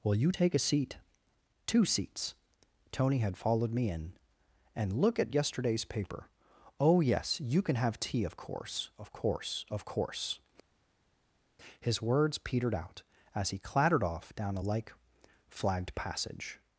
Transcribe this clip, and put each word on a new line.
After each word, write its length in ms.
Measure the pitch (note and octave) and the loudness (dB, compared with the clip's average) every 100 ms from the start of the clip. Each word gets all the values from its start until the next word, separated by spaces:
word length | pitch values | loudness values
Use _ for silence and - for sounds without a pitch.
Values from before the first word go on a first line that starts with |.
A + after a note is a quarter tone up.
Will 120 | G#2+ | 2
you 160 | G#2 D3+ | 4 2
take 260 | - F3 | 4 2
a 40 | C#3+ | 2
seat 400 | - C#3+ C3 - _ _ _ _ _ _ - | 2 0 0 -8 _ _ _ _ _ _ 2
two 180 | A#3 | 4
seats." 500 | F#3+ - F2+ - - - _ _ _ _ _ | 4 2 -4 -8 -10 -10 _ _ _ _ _
(Tony 280 | - C3 C#3 | 0 2 2
had 180 | G#2+ F2+ | 0 0
followed 360 | A2 A2+ A#2 | 2 2 2
me 180 | A#2 A#2 | 0 -2
in). 260 | E2 D#2+ - _ _ _ _ _ | -2 -6 -12 _ _ _ _ _
"And 180 | - G2+ | -4 -2
look 260 | G#2 G#3 A#3 | 2 2 2
at 160 | - | 0
yesterday's 500 | C3+ D3 - B2 A2+ | 0 0 -2 -2 -2
paper. 440 | - A2+ G2 - - _ _ _ - _ | -2 -6 -6 -8 -14 _ _ _ -20 _
Oh 200 | D3 F3+ | 4 6
yes, 400 | C3+ F#2+ - - | 6 2 0 -6
you 200 | A#2 D3+ | 0 0
can 120 | G3 | 2
have 240 | B2 B2 - | 0 0 -2
tea 260 | - B2 | -4 -2
of 120 | F2+ - | -2 -4
course, 540 | - - - - - - | -10 -8 -8 -8 -10 -14
of 160 | G#2 | -16
course, 520 | - A2+ - - - - | -2 -2 -2 -4 -10 -6
of 140 | G#2+ | -8
course" 560 | - - - - - - _ - _ _ _ _ _ _ _ _ _ _ - - | -4 -2 -2 -4 -8 -10 _ -20 _ _ _ _ _ _ _ _ _ _ -20 -4
His 220 | B2 A2+ | -2 -2
words 360 | A2+ C3+ D3+ - | 2 4 2 0
petered 360 | - B2 A#2+ | -2 0 0
out, 300 | F#2+ D#2+ - _ _ _ | -2 -6 -16 _ _ _
as 180 | G#2 F#2+ | -4 -2
he 60 | F#2+ | -4
clattered 460 | - C3+ D#3 D#3 | -2 2 4 4
off 300 | F2+ E2 - - | 0 -4 -10 -6
down 220 | G2+ F#2+ | -4 -2
a 40 | |
like 340 | G2 A2 - - _ _ - _ _ | -2 -2 -4 -20 _ _ -20 _ _
flagged 460 | - G2+ F#2 F#2 | -2 0 0 -4
passage. 640 | - - - - - - - _ | -6 -6 -6 -8 -8 -12 -14 _